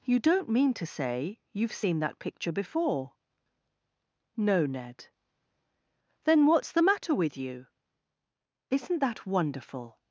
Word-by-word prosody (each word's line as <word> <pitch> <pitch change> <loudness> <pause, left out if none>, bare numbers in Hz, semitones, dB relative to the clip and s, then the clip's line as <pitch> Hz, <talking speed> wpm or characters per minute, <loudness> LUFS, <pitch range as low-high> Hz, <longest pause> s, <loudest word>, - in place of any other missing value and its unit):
You 250 -1 +3
don't 335 +8 +2
mean 260 +4 +4
to 170 - -5
say 140 - -4
you've 220 +1 -3
seen 175 -5 +1
that 155 - -4
picture 170 - -5
before?" 200 - -2 1.2
"No, 200 -8 +3
Ned." 125 -2 -9 1.2
"Then 315 -2 +7
what's 320 +1 +4
the 335 0 +4
matter 390 -5 +3
with 160 - 0
you? 130 -1 -8 1.0
Isn't 280 +5 -1
that 245 -6 -1
wonderful?" 140 - -3
200 Hz, 125 wpm, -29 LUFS, -, 1.2 s, Then